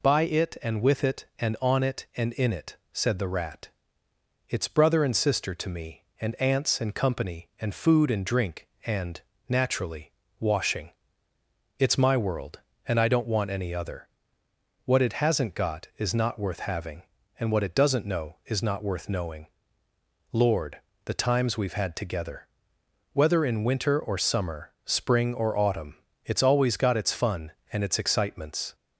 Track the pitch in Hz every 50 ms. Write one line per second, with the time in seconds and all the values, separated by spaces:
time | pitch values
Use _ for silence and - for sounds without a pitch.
0 | - 135 143 151 165 170 151 156 165 - - - - 117 113 107 107 131 143 -
1 | - 131 131 - - _ _ - 117 110 110 - 131 127 131 131 131 135 131 -
2 | - _ _ - 117 117 117 - 127 120 98 78 - - - _ _ _ _ -
3 | - 120 104 90 101 92 92 90 85 80 76 _ - - _ _ _ _ _ _
4 | _ _ _ _ _ _ _ _ _ _ - 110 - - _ 151 151 160 160 160
5 | 151 135 113 - - 147 127 - - - 87 - - 98 87 85 82 80 - -
6 | _ _ _ _ 113 110 110 - 135 131 135 135 147 - - - 117 107 - -
7 | - 131 127 - 110 92 85 82 - _ _ _ 110 104 - - - 165 160 156
8 | 151 127 117 101 95 - 120 123 113 87 78 - - _ _ _ - - 107 98
9 | 90 87 85 - _ _ _ _ _ - 123 127 131 - - - - 82 82 78
10 | 76 _ _ _ _ _ _ _ 110 107 104 95 - - - - 76 82 _ _
11 | _ _ _ _ _ _ _ _ _ _ _ _ _ _ _ _ 135 123 - 131
12 | 131 131 135 127 104 98 85 76 69 76 - - _ _ _ _ _ - 120 117
13 | 113 117 123 123 113 117 110 107 101 98 98 95 90 87 87 87 87 80 71 67
14 | - _ _ _ _ _ _ _ _ _ _ _ _ _ _ _ _ - 127 131
15 | 127 117 - - 147 156 160 - 131 104 - - 95 85 78 80 - - _ -
16 | 107 92 98 113 113 117 - - 101 95 85 - - - 92 85 82 82 76 85
17 | - _ _ _ _ _ _ - 120 113 110 107 101 92 - - 139 143 131 120
18 | - 104 95 85 78 76 - _ _ - 113 95 110 107 98 - 104 101 92 82
19 | - - 98 90 87 82 80 78 78 _ _ _ _ _ _ _ _ _ _ _
20 | _ _ _ _ _ _ - 113 120 120 110 92 80 73 - - _ _ _ _
21 | _ - 101 - - 123 120 123 127 123 - 113 101 92 - 104 101 92 85 -
22 | 98 87 92 87 85 82 71 - - _ _ _ _ _ _ _ _ _ _ _
23 | _ _ _ 139 147 160 175 165 151 127 113 107 107 120 135 127 - 147 143 147
24 | - - 101 92 - - - 110 95 85 80 73 76 - _ _ _ - - -
25 | - - 123 120 120 120 120 123 113 110 104 104 104 101 92 82 78 73 73 _
26 | _ _ _ _ _ - 110 - 135 131 143 143 139 123 110 - 131 127 123 113
27 | 101 - - - 123 113 98 82 80 80 - _ _ _ - 107 101 95 - -
28 | 101 - - - 104 101 - - 78 76 - - - - - _ _ _ _